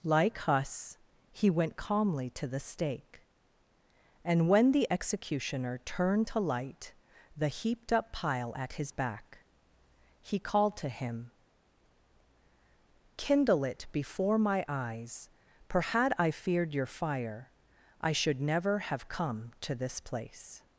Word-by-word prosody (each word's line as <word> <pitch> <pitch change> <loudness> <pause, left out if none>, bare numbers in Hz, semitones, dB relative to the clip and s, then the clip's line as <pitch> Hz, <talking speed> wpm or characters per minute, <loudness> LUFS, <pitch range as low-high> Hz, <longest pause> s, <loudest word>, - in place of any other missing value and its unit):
Like 160 +6 +4
Huss 135 -3 0 0.3
he 210 - +4
went 165 -3 +1
calmly 200 -12 0
to 145 - -6
the 135 +1 -4
stake, - - -5 1.0
and 170 0 +4
when 220 +7 +8
the 285 0 +4
executioner 140 - -1
turned 195 +5 +2
to 225 - -1
light 135 - -3 0.4
the 150 -1 +1
heaped 230 - -3
up 225 0 +2
pile 125 -7 -2
at 130 -1 -6
his 145 -2 -4
back, 125 -6 -5 0.8
he 205 - -2
called 205 +2 +3
to 145 - -4
him:" 120 -2 -7 1.9
Kindle 275 - +4
it 130 -2 -5
before 190 +8 +1
my 200 -4 +3
eyes; 120 -4 -6 0.4
for 180 - +3
had 240 +8 +3
I 170 -2 +5
feared 175 -1 0
your 135 -2 0
fire, 125 -7 -5 0.5
I 160 - +2
should 150 -2 +2
never 170 +8 +2
have 140 -9 -5
come 115 0 -4
to 140 - -3
this 130 +1 -3
place - - -9
155 Hz, 130 wpm, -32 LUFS, 130-200 Hz, 1.9 s, when